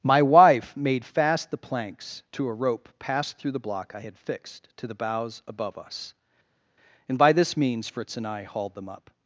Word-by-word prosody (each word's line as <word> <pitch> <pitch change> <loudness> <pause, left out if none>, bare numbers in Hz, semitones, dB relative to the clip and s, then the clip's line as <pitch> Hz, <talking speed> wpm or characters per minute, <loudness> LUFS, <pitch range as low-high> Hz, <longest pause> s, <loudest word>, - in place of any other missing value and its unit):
My 135 +2 +6
wife 145 -4 +8
made 130 -4 -1
fast 160 +2 0
the 150 - -5
planks 120 -9 -9
to 140 - -4
a 115 - -4
rope 120 0 -3
passed 140 +2 -4
through 140 - -5
the 135 - -5
block 100 -5 -8
I - - -12
had - - -15
fixed - - -11
to 125 - -10
the 115 - -12
boughs 110 +1 -6
above - - -8
us, - - -11 0.9
and 130 - -3
by 145 +2 +8
this 175 +1 +2
means 125 -7 -1
Fritz 115 +1 -9
and 115 -2 -7
I 105 -1 -8
hauled 100 0 -8
them 100 -1 -13
up. 95 - -17
125 Hz, 200 wpm, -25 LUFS, 110-145 Hz, 0.9 s, wife